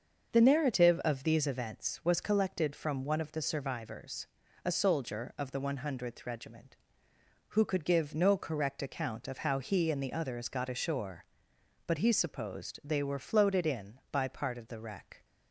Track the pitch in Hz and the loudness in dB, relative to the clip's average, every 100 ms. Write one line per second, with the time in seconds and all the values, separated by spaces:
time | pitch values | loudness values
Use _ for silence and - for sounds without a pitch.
0 | _ _ _ 233 233 302 294 - 175 165 | _ _ _ 6 8 8 4 6 6 6
1 | - 135 147 156 139 127 117 98 - - | 0 0 2 2 2 -2 -6 -6 -8 -2
2 | 170 170 - 202 190 - 151 - 156 135 | 0 0 2 2 0 0 -2 -2 -4 -2
3 | 135 156 151 160 - 156 135 120 113 101 | -2 -2 -2 -4 -4 -4 -4 -6 -8 -12
4 | - - - _ _ _ - - 196 151 | -10 -12 -14 _ _ _ -4 2 2 2
5 | 123 107 123 - 135 135 139 139 143 131 | 0 -6 -6 -6 -4 -2 -2 -4 -4 -4
6 | 123 - - 113 110 113 131 - _ _ | -6 -8 -10 -8 -10 -16 -20 -20 _ _
7 | _ _ _ _ _ 214 214 185 151 170 | _ _ _ _ _ 0 2 0 2 2
8 | 147 151 185 196 - 156 139 - 135 - | 2 2 2 2 -2 -2 -2 -2 -8 -4
9 | 143 110 - 135 151 135 - 190 160 143 | -4 -4 -8 -4 -2 -2 0 0 2 0
10 | 135 165 143 120 120 127 131 123 - 143 | -2 -2 -4 -6 -6 -4 -4 -4 -2 -2
11 | 98 90 - _ _ _ _ _ - 151 | -4 -8 -18 _ _ _ _ _ -4 0
12 | 220 220 - - 107 92 90 - 147 147 | 2 2 -2 -4 -6 -6 -10 -12 -4 -2
13 | 143 139 - 214 202 185 160 120 98 117 | 0 -4 2 4 4 2 0 -2 -8 -18
14 | _ 139 147 - 139 120 113 113 110 98 | _ -4 -4 -4 -4 -4 -8 -8 -6 -8
15 | - - _ _ _ | -12 -20 _ _ _